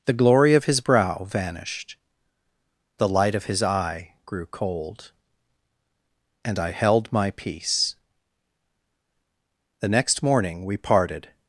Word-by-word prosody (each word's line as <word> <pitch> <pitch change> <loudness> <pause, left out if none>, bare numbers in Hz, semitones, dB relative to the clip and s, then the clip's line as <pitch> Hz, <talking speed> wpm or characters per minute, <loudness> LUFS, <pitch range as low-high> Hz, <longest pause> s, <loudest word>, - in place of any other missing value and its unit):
The 135 - +1
glory 130 +5 +6
of 150 -2 +5
his 140 -4 +2
brow 110 -8 +2
vanished; 90 -4 -7 1.0
the 105 - +2
light 100 +2 +1
of 105 - -4
his 100 +1 -2
eye 90 -4 -3
grew 90 -4 -9
cold; 85 -3 -8 1.3
and - - -4
I 85 +1 -4
held 110 +3 +1
my 100 -3 0
peace. - - -2 1.8
The 110 - -3
next 120 +6 +2
morning 100 - 0
we 100 +1 -5
parted. - - 0
100 Hz, 120 wpm, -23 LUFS, 90-120 Hz, 1.8 s, glory